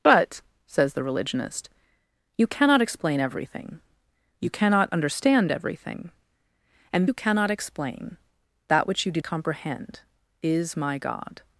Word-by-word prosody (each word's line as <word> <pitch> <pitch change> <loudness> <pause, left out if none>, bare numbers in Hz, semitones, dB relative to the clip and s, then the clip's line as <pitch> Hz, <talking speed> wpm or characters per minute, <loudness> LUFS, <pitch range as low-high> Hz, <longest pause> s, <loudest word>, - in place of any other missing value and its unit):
"But," - - +6 0.2
says 140 0 +1
the - - -3
religionist 245 - -4 0.7
"you 230 0 +5
cannot 285 0 +5
explain 165 -10 -1
everything; 135 -2 -6 0.6
you - - -3
cannot 200 -2 +3
understand 165 - +3
everything; - - -6 0.8
and 180 +1 +3
you 270 - +3
cannot 210 -3 +1
explain, 210 - -6 0.5
that - - +4
which 190 +1 0
you 190 - -1
do 165 -1 -2
comprehend, 160 -2 -6 0.4
is 165 +1 0
my 145 -3 -3
god." - - -8
180 Hz, 125 wpm, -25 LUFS, 155-215 Hz, 0.8 s, But